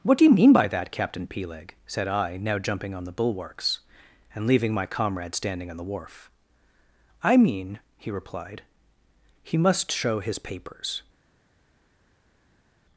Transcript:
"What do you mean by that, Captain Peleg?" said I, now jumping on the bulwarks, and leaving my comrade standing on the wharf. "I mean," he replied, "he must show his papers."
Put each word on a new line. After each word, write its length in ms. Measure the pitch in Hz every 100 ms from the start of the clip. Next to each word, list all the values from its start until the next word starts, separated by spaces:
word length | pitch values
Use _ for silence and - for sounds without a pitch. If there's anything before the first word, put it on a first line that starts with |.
"What 140 | 208 262
do 80 |
you 60 | 320
mean 200 | 202 247
by 160 | 240 107
that, 240 | 92 90
Captain 360 | - 95 - 87
Peleg?" 480 | 104 90 80 82 _
said 220 | - - 98
I, 300 | 101 90 92
now 200 | 107 104
jumping 380 | 98 98 98
on 80 | 92
the 80 | 90
bulwarks, 720 | 87 117 95 85 - - - _ - - _ _
and 140 | 107 110
leaving 260 | 127 110
my 140 | 107 95
comrade 480 | - 107 92 87
standing 340 | - 104 90 87
on 80 | 85
the 60 |
wharf. 480 | 90 98 80 - - _ _ _ _ _ _ _ _ _
"I 160 | 170 254
mean," 420 | 208 98 92 107 _ _
he 120 | -
replied, 540 | 98 - 90 87 104 _ _ _ _ _ _ _ _
"he 140 | - 160
must 340 | 180 180 -
show 280 | - 123 110
his 200 | 104 101
papers." 640 | - 92 - - - - - _ _ _ _ _ _ _ _ _ _ _ _ _ _ _ _ _ _